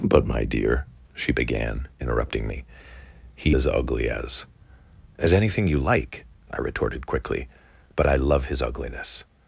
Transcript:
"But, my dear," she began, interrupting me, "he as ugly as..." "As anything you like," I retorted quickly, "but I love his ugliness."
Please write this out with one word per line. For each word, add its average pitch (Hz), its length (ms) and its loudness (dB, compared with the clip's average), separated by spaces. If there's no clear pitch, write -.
"But, 69 220 6
my 58 180 0
dear," 57 440 0
she - 180 -4
began, 57 560 -2
interrupting 57 480 -2
me, 53 180 -8
"he 76 200 2
as 65 140 4
ugly 58 440 0
as..." 55 340 -4
"As 85 140 4
anything 101 340 4
you 76 120 2
like," - 460 0
I - 100 -6
retorted - 460 -4
quickly, - 420 -4
"but 73 120 2
I 69 100 4
love 69 300 2
his 65 140 -2
ugliness." 58 640 -4